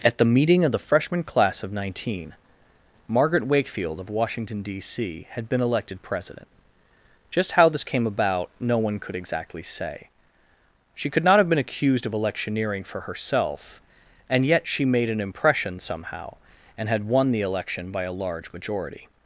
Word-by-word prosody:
At 120 0 +4
the 120 - +6
meeting 150 +10 +6
of 155 - +4
the - - 0
freshman 155 +4 +2
class 165 - +2
of 95 - -8
nineteen, 100 -3 -6 0.7
Margaret 155 +9 +3
Wakefield 135 - 0
of 95 - -11
Washington, 110 -1 -3
D. 100 -1 -8
C, 95 -9 -5
had 120 -2 -7
been 125 +2 0
elected 115 -6 -1
President. - - -7 0.8
Just 180 +2 0
how 170 -2 +8
this 150 -2 0
came 125 -4 0
about 95 -4 0
no 120 -2 +1
one 105 -2 -1
could 100 - -10
exactly 90 -3 -7
say. - - -6 0.9
She 145 - -4
could 160 +2 +2
not 185 +3 +8
have 205 -4 +6
been 165 -3 +4
accused 130 -2 0
of 110 - -7
electioneering 105 -1 -2
for - - -9
herself, - - -2 0.4
and 130 0 +3
yet 165 +4 +4
she 140 - +1
made 120 -3 +2
an 110 -1 -2
impression 100 -1 +1
somehow 90 - -6 0.4
and 110 -1 -5
had 110 -2 0
won 130 +3 +3
the 110 -3 0
election 95 -1 -4
by 95 - -3
a 90 0 -5
large 90 -3 -6
majority. - - -7
115 Hz, 170 wpm, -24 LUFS, 100-135 Hz, 0.9 s, how